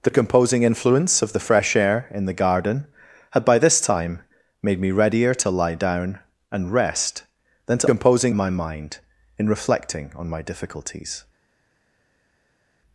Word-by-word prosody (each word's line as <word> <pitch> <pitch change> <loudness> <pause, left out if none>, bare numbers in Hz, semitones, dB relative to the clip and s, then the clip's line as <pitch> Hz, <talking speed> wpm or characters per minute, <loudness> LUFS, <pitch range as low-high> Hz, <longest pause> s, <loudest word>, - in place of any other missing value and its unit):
The - - -1
composing 125 -1 +4
influence 125 +9 +3
of 110 - -2
the - - -2
fresh - - +2
air 105 +5 +2
in 100 -1 -6
the 95 - -4
garden 100 - -1 0.4
had - - 0
by 120 -2 +6
this 165 +1 +6
time 85 - -2 0.4
made 95 -2 -1
me 95 - -1
readier 115 +5 +2
to 125 -6 0
lie 85 -2 -1
down 90 +1 -3 0.3
and 95 -1 -5
rest 125 - 0 0.5
than 120 - +1
to - - +1
composing 125 +1 +3
my 100 -2 -1
mind 80 -4 -7 0.4
in 105 - -2
reflecting 105 -8 -2
on 85 +1 -11
my 80 -1 -8
difficulties. 75 - -11
100 Hz, 150 wpm, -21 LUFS, 90-120 Hz, 0.5 s, by